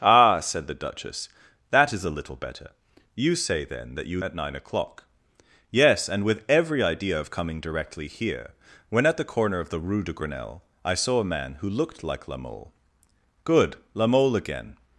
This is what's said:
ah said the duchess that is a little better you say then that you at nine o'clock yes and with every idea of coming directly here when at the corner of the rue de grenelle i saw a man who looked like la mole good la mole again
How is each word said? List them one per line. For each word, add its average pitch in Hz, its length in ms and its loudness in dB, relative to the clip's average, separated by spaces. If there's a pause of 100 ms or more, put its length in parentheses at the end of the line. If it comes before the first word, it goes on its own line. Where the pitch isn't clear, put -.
ah 107 360 8
said 78 260 -6
the 76 80 -8
duchess - 560 -10 (400)
that 143 240 4
is 95 100 -6
a 90 60 -2
little 73 260 -8
better - 360 -14 (420)
you 156 220 0
say 82 280 -4
then 62 300 -10
that 71 140 -8
you 90 160 -4
at 95 120 -8
nine 73 200 -6
o'clock - 520 -6 (640)
yes 120 400 4
and 101 140 -2
with 107 220 0
every 156 360 2
idea 87 360 0
of 76 120 -6
coming 82 280 -6
directly 78 480 -8
here 71 460 -8 (380)
when 123 160 4
at 160 100 4
the 160 80 -4
corner 104 360 0
of 78 100 -8
the 82 100 -4
rue 98 220 -2
de 82 100 -6
grenelle 67 480 -8 (240)
i 90 80 0
saw 123 280 0
a 92 100 -2
man 71 240 -6
who 98 160 -6
looked 135 320 -6
like 69 260 -8
la 69 80 -8
mole 60 380 -14 (680)
good 135 320 4 (180)
la 110 120 2
mole 131 300 4
again 65 400 -6 (220)